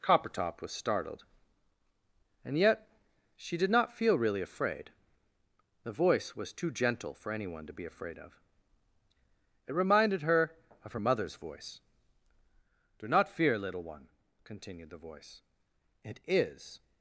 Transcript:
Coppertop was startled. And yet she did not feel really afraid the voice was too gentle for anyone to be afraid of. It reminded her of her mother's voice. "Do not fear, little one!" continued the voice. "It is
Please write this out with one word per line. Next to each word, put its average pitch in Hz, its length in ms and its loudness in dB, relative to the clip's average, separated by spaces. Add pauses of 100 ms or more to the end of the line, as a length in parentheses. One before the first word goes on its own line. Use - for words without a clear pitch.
Coppertop - 600 2
was - 100 -10
startled. 87 540 -2 (1160)
And 131 140 -4
yet 214 320 4 (460)
she - 220 -6
did 185 120 2
not 233 260 2
feel 220 220 4
really 107 240 2
afraid 90 500 -4 (920)
the 117 80 -6
voice 135 440 0
was 104 180 -8
too - 160 -4
gentle 117 460 -2
for - 160 -8
anyone 90 340 -6
to 78 80 -12
be 90 120 -8
afraid 82 340 -10
of. 78 180 -20 (1300)
It 131 60 -8
reminded 190 480 4
her 160 340 2 (300)
of - 80 -12
her 113 60 -4
mother's 110 380 0
voice. - 440 -14 (1160)
"Do 107 100 -10
not 185 220 4
fear, 143 280 2
little 90 240 -6
one!" 76 280 -14 (340)
continued 87 460 -14
the 85 80 -16
voice. 78 440 -16 (640)
"It - 220 -14
is 160 540 -2 (200)